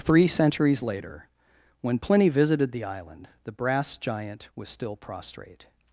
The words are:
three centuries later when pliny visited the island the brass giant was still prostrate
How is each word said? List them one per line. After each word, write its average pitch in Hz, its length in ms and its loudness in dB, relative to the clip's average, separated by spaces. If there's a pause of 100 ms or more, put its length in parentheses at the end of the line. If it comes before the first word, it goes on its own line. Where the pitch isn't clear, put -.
three 160 240 6
centuries 147 540 2
later 101 460 -10 (540)
when 120 180 -2
pliny 202 300 4
visited 143 420 2
the 120 120 -8
island 90 440 -12 (160)
the 113 80 -10
brass 127 460 -2
giant 107 580 -8
was 107 140 -12
still 104 260 -8
prostrate 95 720 -16 (280)